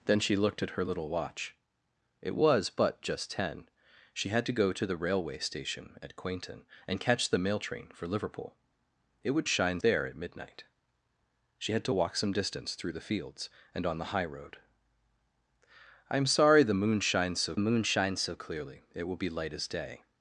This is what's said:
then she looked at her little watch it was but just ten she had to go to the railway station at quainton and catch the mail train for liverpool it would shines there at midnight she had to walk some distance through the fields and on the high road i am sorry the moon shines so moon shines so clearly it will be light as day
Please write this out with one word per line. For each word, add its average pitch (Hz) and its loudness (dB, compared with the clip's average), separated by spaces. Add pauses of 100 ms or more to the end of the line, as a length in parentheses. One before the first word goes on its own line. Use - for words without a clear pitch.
then 107 6
she 104 2
looked 101 2
at 117 -4
her 92 -2
little 87 -4
watch - -6 (680)
it - -4
was 139 4
but - 2
just - -4
ten 78 -4 (440)
she - -4
had 117 2
to 123 -2
go 98 4
to 107 -2
the 92 -2
railway 85 0
station - -8
at - -14
quainton - -8 (240)
and 95 -2
catch - 2
the 110 4
mail 98 2
train - -8
for - -8
liverpool 98 -6 (680)
it 123 2
would 156 2
shines 90 2
there 85 2
at 65 -10
midnight - -12 (920)
she - -6
had 110 0
to 120 0
walk 87 2
some 101 0
distance 92 -4
through 90 -6
the 78 -10
fields 78 -6 (240)
and 90 -2
on 80 0
the 80 -6
high 95 0
road 71 -12 (1500)
i 127 0
am 139 2
sorry 151 8
the 107 2
moon 104 4
shines 90 0
so - -4
moon 110 2
shines 95 0
so 87 -4
clearly 73 -10 (140)
it 90 -4
will 90 -4
be 87 -4
light 80 -6
as - -8
day 69 -8 (180)